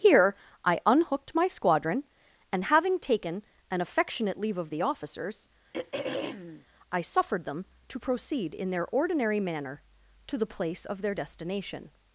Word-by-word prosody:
Here 200 - +9 0.3
I 175 -2 +5
unhooked 275 +4 +4
my 335 +2 +5
squadron, 165 - +3 0.5
and 190 +7 0
having 370 +4 +7
taken 205 - -1 0.3
an 185 -1 0
affectionate 215 - 0
leave 215 -1 -2
of 170 -3 -5
the 155 +2 -3
officers, 195 - -3 1.4
I 180 -1 0
suffered 210 - +1
them 165 +7 -7 0.2
to 260 - -7
proceed 250 - -2
in 185 -2 -4
their 175 -1 -1
ordinary 260 - +2
manner 150 -8 -4 0.4
to 280 - -4
the 220 -4 -2
place 175 -3 -2
of 205 -1 -7
their 205 -1 0
destination. 180 +3 -6
200 Hz, 145 wpm, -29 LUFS, 175-270 Hz, 1.4 s, Here